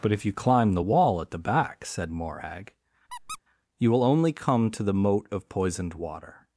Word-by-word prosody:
"But 110 - 0
if 105 0 -1
you 105 - -1
climb 120 -3 +3
the 90 - 0
wall 85 - +3
at - - -10
the - - -8
back," 85 - -1
said 85 - -7
Morag, 85 +3 -10 1.1
"you 120 - +4
will 125 +1 +3
only 160 +5 +4
come 125 -7 +1
to 110 - -7
the 100 -1 0
Moat 100 +1 +1
of 100 -2 -7
Poisoned 90 -3 -4
Water." 85 0 -13
100 Hz, 190 wpm, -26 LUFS, 85-115 Hz, 1.1 s, you